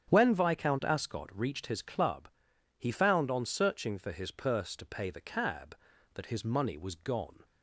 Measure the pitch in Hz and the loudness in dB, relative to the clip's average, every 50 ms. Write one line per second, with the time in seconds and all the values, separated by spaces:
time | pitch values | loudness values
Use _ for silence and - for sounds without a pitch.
0 | _ - 175 202 240 254 220 180 180 170 165 - - 147 139 135 - - 156 147 | _ 6 8 8 8 8 6 4 4 2 2 2 2 2 2 2 2 0 0 0
1 | - - - 80 73 - - 98 113 139 139 - - - 117 - - - - - | 0 -6 -6 -8 -8 -8 -4 -4 -4 -2 -4 -6 -6 -4 -6 -6 -6 -8 0 2
2 | 180 123 76 69 - - _ _ _ _ _ _ _ _ _ _ - 120 117 - | 2 2 0 -4 -12 -20 _ _ _ _ _ _ _ _ _ _ -4 -4 0 2
3 | 190 208 196 170 143 123 127 127 120 - - - 196 202 - - - 117 104 92 | 4 4 6 4 2 2 0 -2 -2 -4 0 2 2 2 2 0 -4 -4 -4 -4
4 | - 101 85 95 92 92 - - - 139 120 104 92 - - - 90 - - - | -6 -8 -6 -6 -8 -8 -8 -4 0 0 0 0 -2 -4 -10 -12 -12 -12 -8 -6
5 | 104 92 - 85 _ - - 220 240 160 85 71 69 78 - _ _ _ _ _ | -6 -6 -6 -8 _ -6 -4 -2 -2 -2 -4 -6 -12 -16 -20 _ _ _ _ _
6 | _ _ _ - - - 120 107 - 113 117 139 139 110 78 73 87 95 87 _ | _ _ _ -12 -8 -6 -6 -4 -2 -2 0 0 0 -2 -4 -6 -8 -8 -10 _
7 | _ - 123 113 82 69 - - - _ _ _ | _ -4 -2 -2 -4 -8 -14 -20 -20 _ _ _